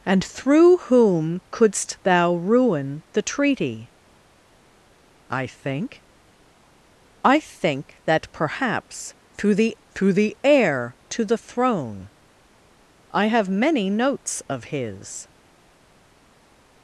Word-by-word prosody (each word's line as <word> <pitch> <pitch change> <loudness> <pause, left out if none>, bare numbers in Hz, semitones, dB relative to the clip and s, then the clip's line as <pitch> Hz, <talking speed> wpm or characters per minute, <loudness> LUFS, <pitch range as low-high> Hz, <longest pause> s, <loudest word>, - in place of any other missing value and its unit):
"And 190 0 +2
through 330 +7 +5
whom 185 - +2
couldst 220 -4 +1
thou 175 -2 +3
ruin 170 - 0
the 215 - 0
treaty?" 170 - -2 1.4
"I 130 +1 -4
think 140 - -9 1.2
I 265 +4 +6
think 150 - -6
that 160 -1 0
perhaps - - -5 0.2
through 210 0 0
the 220 +1 0
through 195 0 0
the 210 +2 0
heir 155 - +3
to 230 - -2
the 230 +1 0
throne. 145 - -3 1.0
I 205 +2 +2
have 225 -3 +1
many 220 - +1
notes 240 +4 -2
of 130 -3 -9
his." 110 -7 -9
195 Hz, 100 wpm, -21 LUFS, 145-240 Hz, 1.4 s, I